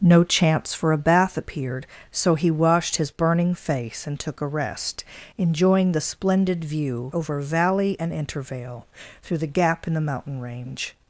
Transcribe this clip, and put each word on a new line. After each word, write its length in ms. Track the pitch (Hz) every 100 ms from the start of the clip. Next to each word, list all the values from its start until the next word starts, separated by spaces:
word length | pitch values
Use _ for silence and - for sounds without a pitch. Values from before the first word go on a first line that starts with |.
No 200 | 180 170
chance 500 | 170 - 165 156 -
for 180 | - 160
a 60 | 156
bath 400 | 147 175 185 -
appeared, 480 | - 156 131 127 - - -
so 220 | - 180
he 160 | 160 170
washed 460 | 156 165 170 -
his 160 | - 147
burning 420 | - 165 165 175
face 540 | 175 - 135 117 - -
and 120 | 143
took 220 | - -
a 60 | 147
rest, 560 | 151 117 - - - - - - -
enjoying 540 | 175 156 185 190 185
the 100 | 160
splendid 640 | - - 190 190 185 180
view 460 | 156 151 143 120 127
over 260 | 170 151 143
valley 600 | 143 165 175 196 196 -
and 140 | 165
intervale 720 | 156 147 147 135 127 123 120 - - - -
through 160 | - 160
the 80 | 151
gap 400 | 180 165 165 -
in 60 |
the 80 | 160
mountain 400 | 151 135 - 135
range. 560 | 123 120 123 135 - _